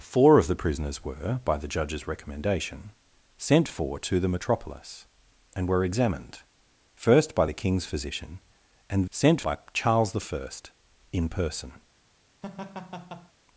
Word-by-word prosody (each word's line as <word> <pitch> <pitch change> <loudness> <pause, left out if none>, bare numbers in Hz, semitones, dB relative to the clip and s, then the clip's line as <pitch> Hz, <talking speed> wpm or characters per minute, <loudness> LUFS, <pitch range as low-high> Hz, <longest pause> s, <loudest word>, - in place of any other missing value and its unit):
Four 145 +3 +8
of - - +2
the 90 - 0
prisoners 75 -5 -4
were, 125 +2 -5
by 75 - +1
the 75 +1 -9
judge's 75 0 -4
recommendation, 95 +7 -5 0.5
sent - - +4
for - - -5
to 90 - 0
the 95 - 0
metropolis, 90 -1 -4 0.5
and 95 -1 -3
were 95 0 +2
examined, 90 - -2 0.6
first - - +5
by - - +4
the 75 -1 -2
king's 95 +1 -1
physician, 75 +4 -7 0.5
and 95 -2 0
sent 150 +1 +4
by 75 -2 -2 0.2
Charles 115 -3 +2
the - - -3
First, - - -9 0.4
in 85 -4 -1
person. 80 - -6
90 Hz, 135 wpm, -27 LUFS, 75-100 Hz, 0.6 s, Four